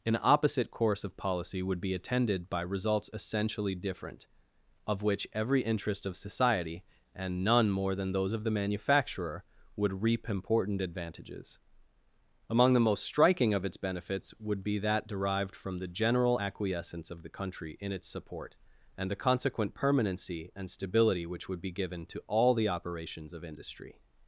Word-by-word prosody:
An 115 Hz, 0 st, +2 dB
opposite 145 Hz, -4 st, +5 dB
course 105 Hz, -3 st, +1 dB
of 95 Hz, -2 st, -8 dB
policy 90 Hz, 0 st, -3 dB
would 95 Hz, -1 st, -2 dB
be 95 Hz, +1 st, -2 dB
attended 100 Hz, -2 st, 0 dB
by 90 Hz, -2 st, -1 dB
results 100 Hz, +4 st, 0 dB
essentially 105 Hz, -2 st, -1 dB
different, 95 Hz, 0 st, -7 dB, 0.6 s
of 105 Hz, -1 st, -1 dB
which 100 Hz, -2 st, +1 dB
every 115 Hz, +5 st, +2 dB
interest 105 Hz, -4 st, -1 dB
of 95 Hz, -1 st, -5 dB
society, 100 Hz, -6 st, +1 dB, 0.3 s
and 90 Hz, -1 st, -4 dB
none 115 Hz, +1 st, +6 dB
more 95 Hz, 0 st, 0 dB
than 95 Hz, 0 st, -2 dB
those 95 Hz, +2 st, 0 dB
of 110 Hz, -1 st, -3 dB
the 110 Hz, -, 0 dB
manufacturer, 105 Hz, -, +1 dB, 0.3 s
would 100 Hz, -2 st, -1 dB
reap 115 Hz, +1 st, +1 dB
important 100 Hz, -1 st, 0 dB
advantages. 85 Hz, -2 st, -8 dB, 0.9 s
Among 125 Hz, +3 st, +6 dB
the 125 Hz, -, +6 dB
most 110 Hz, -3 st, +4 dB
striking 150 Hz, -, +5 dB
of 100 Hz, -2 st, 0 dB
its 100 Hz, -3 st, -4 dB
benefits 95 Hz, +1 st, -4 dB
would 105 Hz, -3 st, -3 dB
be 105 Hz, +1 st, -1 dB
that 105 Hz, +1 st, +1 dB
derived 100 Hz, -1 st, -1 dB
from 95 Hz, -2 st, -7 dB
the 90 Hz, 0 st, -5 dB
general 120 Hz, +6 st, +3 dB
acquiescence 95 Hz, -5 st, -4 dB
of 85 Hz, -1 st, -11 dB
the -, -, -12 dB
country 90 Hz, -5 st, -8 dB
in 100 Hz, 0 st, -5 dB
its 95 Hz, -, -4 dB
support -, -, -6 dB, 0.4 s
and 95 Hz, 0 st, -3 dB
the 100 Hz, -, -2 dB
consequent 130 Hz, -4 st, +1 dB
permanency 95 Hz, -11 st, 0 dB
and 95 Hz, -2 st, -7 dB
stability 95 Hz, -3 st, +2 dB
which 90 Hz, +1 st, -8 dB
would 90 Hz, -2 st, -5 dB
be 95 Hz, -, -5 dB
given 90 Hz, -2 st, -5 dB
to -, -, -9 dB
all 120 Hz, +4 st, +5 dB
the 110 Hz, -2 st, +2 dB
operations 85 Hz, -3 st, -6 dB
of 85 Hz, -, -11 dB
industry. 80 Hz, -3 st, -11 dB
100 Hz, 165 wpm, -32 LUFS, 90-110 Hz, 0.9 s, none